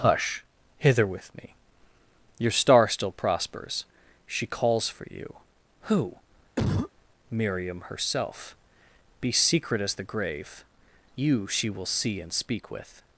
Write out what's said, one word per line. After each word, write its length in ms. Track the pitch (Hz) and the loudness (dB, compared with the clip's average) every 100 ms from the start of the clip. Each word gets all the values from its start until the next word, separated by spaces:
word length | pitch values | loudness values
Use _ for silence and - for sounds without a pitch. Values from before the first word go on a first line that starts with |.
'Hush! 400 | 117 76 - - - _ _ _ | 6 4 -2 -8 -14 _ _ _
Hither 260 | 143 120 | 4 6
with 240 | 101 92 - - | 2 0 -12 -18
me! 200 | - - _ _ - _ _ _ _ - | -20 -20 _ _ -20 _ _ _ _ -2
Your 100 | 117 | 0
star 380 | - - 127 110 | 2 8 8 8
still 240 | - 98 | 0 -4
prospers. 760 | - 104 87 - - - - - _ - _ | -2 0 0 -2 -8 -8 -10 -10 _ -20 _
She 220 | - - 117 | -8 -6 -6
calls 420 | - 120 113 - | 0 2 2 -2
for 180 | - - | -8 -14
you.' 240 | 50 - - _ _ _ _ | -12 -14 -16 _ _ _ _
'Who?' 320 | - 208 95 - _ _ _ - - - 339 _ _ _ _ | 0 0 0 -8 _ _ _ -2 0 0 -2 _ _ _ _
'Miriam 540 | 113 107 92 90 87 - | -2 -2 -2 -6 -8 -10
herself. 680 | - - 139 110 - - - _ _ _ _ _ _ | -6 -4 -2 -4 -8 -18 -20 _ _ _ _ _ _
Be 100 | 127 | 0
secret 480 | 117 - 165 - 113 | 2 4 2 0 -2
as 140 | 101 | -2
the 100 | - | -6
grave. 580 | 95 110 90 76 - - - _ _ _ _ - | -6 -4 -4 -4 -10 -18 -20 _ _ _ _ -2
You 320 | 147 123 98 | 2 2 0
she 220 | - 113 | -2 -2
will 160 | 95 92 | -4 -4
see 340 | - 117 98 | -2 -2 -4
and 140 | 85 | -4
speak 360 | - - 110 - | -6 -4 -6 -6
with. 340 | - - - _ | -14 -14 -20 _